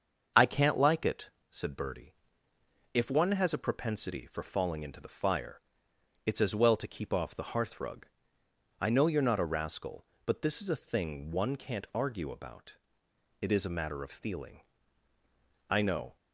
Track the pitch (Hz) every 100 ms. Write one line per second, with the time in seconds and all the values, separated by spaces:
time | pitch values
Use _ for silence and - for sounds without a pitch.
0 | _ _ _ 113 123 - 143 - 143 165
1 | 95 - - _ _ - 80 69 69 65
2 | 60 _ _ _ _ _ _ _ _ 120
3 | 117 135 180 196 185 151 - - 113 107
4 | - 65 57 - - 98 90 78 73 -
5 | - - 98 85 58 - _ _ _ _
6 | _ _ - - 101 104 117 110 - -
7 | 107 95 80 - - 117 113 - 62 -
8 | - _ _ _ _ _ _ _ 104 123
9 | 160 151 131 101 82 78 78 - - -
10 | _ _ - - 156 - 196 151 - 110
11 | 80 71 76 85 110 139 - 104 - 107
12 | 135 110 71 64 60 57 - - _ _
13 | _ _ _ _ 95 101 90 85 78 71
14 | 69 - 113 85 62 - _ _ _ _
15 | _ _ _ _ _ _ _ 101 104 82
16 | 64 _ _